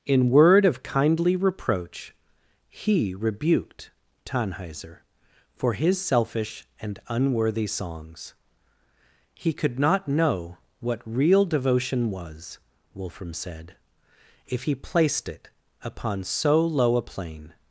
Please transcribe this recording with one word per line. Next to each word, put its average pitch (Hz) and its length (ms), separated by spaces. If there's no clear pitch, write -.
In 131 240
word 170 360
of 143 180
kindly 160 520
reproach 147 800
he 143 440
rebuked 110 800
Tannhäuser 87 720
for 123 180
his 165 300
selfish 117 640
and 104 260
unworthy 113 600
songs. 80 680
He - 180
could 127 260
not 165 280
know 123 500
what 117 260
real 156 400
devotion 127 640
was, 82 480
Wolfram 90 380
said, 82 420
if 120 160
he 147 100
placed - 560
it - 200
upon 104 400
so 151 420
low 127 320
a 120 40
plane. 80 520